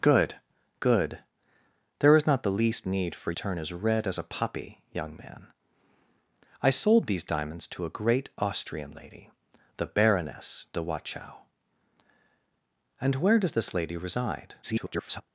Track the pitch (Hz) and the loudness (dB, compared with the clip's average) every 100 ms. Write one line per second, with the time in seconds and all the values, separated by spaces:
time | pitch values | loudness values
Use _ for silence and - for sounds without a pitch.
0 | 151 127 82 - _ _ _ _ 127 113 | 6 6 4 -2 _ _ _ _ 2 4
1 | 76 - _ _ _ _ _ _ _ _ | 2 -6 _ _ _ _ _ _ _ _
2 | 147 151 156 135 101 98 113 - 92 95 | 6 6 4 2 2 2 2 0 -2 -2
3 | 90 - - 85 101 87 80 87 110 113 | -2 -4 -6 -4 -4 -4 -6 -4 0 0
4 | 107 87 - - 120 69 - - _ 87 | 0 -4 -8 -4 -4 -4 -10 -16 _ -6
5 | 78 78 - - - _ _ _ _ _ | -6 -10 -16 -16 -20 _ _ _ _ _
6 | _ _ _ _ _ - 135 - 208 226 | _ _ _ _ _ 0 2 2 6 4
7 | 127 90 - 76 76 85 - - 82 - | 4 -4 -2 -2 -2 -8 -10 -6 -6 -2
8 | 107 127 135 - 101 - - 80 73 - | 0 0 -2 -4 -4 -4 -8 -8 -10 -14
9 | - - - _ _ _ _ - 82 - | -18 -20 -20 _ _ _ _ -8 -2 4
10 | 110 98 78 - - - - 87 82 78 | 4 4 0 -6 -8 -8 -6 -6 -4 -4
11 | - - - - _ _ _ _ _ _ | -6 -10 -12 -18 _ _ _ _ _ _
12 | _ _ _ _ _ _ _ _ _ _ | _ _ _ _ _ _ _ _ _ _
13 | 135 131 180 220 180 - - 92 82 85 | -2 2 2 4 2 0 -2 -2 -2 -4
14 | 90 123 120 73 - - - 110 - 85 | -4 -2 -2 -6 -10 -14 -4 -4 -4 -8
15 | - - _ | -8 -14 _